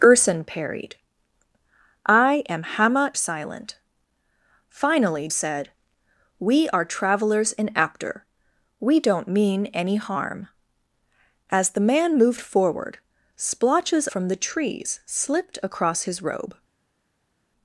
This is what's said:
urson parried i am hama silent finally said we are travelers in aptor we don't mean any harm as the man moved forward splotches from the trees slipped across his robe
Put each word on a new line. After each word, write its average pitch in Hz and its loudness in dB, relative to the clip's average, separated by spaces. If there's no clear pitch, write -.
urson 214 6
parried - -10
i 262 4
am 165 -6
hama 247 0
silent - -8
finally 196 0
said 151 -4
we 277 2
are 170 0
travelers 214 0
in 214 -2
aptor - -2
we 294 4
don't 202 0
mean 196 2
any 185 -2
harm 190 -6
as 190 0
the 202 0
man 311 2
moved 240 4
forward - -2
splotches 302 0
from 185 -4
the 190 -2
trees - -6
slipped - -4
across 175 -2
his 180 -8
robe - -8